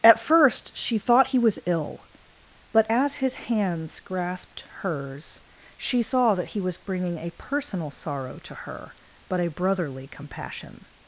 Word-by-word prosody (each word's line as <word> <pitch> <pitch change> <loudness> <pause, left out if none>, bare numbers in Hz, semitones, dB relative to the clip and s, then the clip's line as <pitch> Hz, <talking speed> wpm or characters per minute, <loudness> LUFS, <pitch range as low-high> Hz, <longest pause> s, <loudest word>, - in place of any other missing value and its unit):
At 230 0 +11
first 310 -6 +4
she 230 - +2
thought 245 +5 +5
he 265 -1 +1
was 230 -4 +3
ill, 165 -4 -2 0.7
but 220 -1 +6
as 275 +5 +2
his 265 -1 0
hands 180 -9 -2
grasped 180 -1 -5 0.2
hers, 140 -5 -5 0.4
she 245 -2 +1
saw 235 -1 +3
that 180 -2 -3
he 210 - -3
was 185 -2 -2
bringing 180 -3 -3
a 170 +2 -6
personal 250 - -3
sorrow 140 -2 -6
to - - -9
her - - -10 0.3
but 185 -1 0
a 175 - +1
brotherly 165 -6 -2
compassion. 145 0 -10
185 Hz, 150 wpm, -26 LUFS, 165-235 Hz, 0.7 s, At